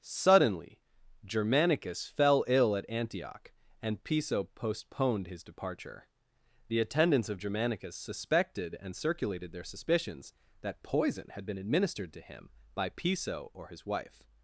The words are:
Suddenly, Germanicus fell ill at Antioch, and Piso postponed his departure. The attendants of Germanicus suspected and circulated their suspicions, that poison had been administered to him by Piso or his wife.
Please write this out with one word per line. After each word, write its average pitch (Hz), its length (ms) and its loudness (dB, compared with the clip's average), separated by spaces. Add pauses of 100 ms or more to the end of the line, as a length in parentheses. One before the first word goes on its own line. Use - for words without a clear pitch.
Suddenly, 143 800 4 (420)
Germanicus 110 840 2
fell 143 400 6
ill 123 280 4
at 98 140 -4
Antioch, 110 600 -6 (320)
and 110 200 -4
Piso 135 400 0
postponed 110 840 -2
his 90 160 -12
departure. 87 640 -10 (640)
The 113 100 2
attendants 143 500 2
of 101 80 -2
Germanicus 101 580 -4
suspected 104 880 -4
and 92 140 -8
circulated 95 580 -4
their 87 120 -10
suspicions, - 680 -2 (300)
that - 200 -6
poison - 500 0
had 98 140 -10
been 98 120 -6
administered 104 540 -2
to 85 80 -14
him 62 300 -16 (240)
by 95 160 -2
Piso 98 640 -4
or 87 140 -12
his - 180 -16
wife. - 400 -6 (180)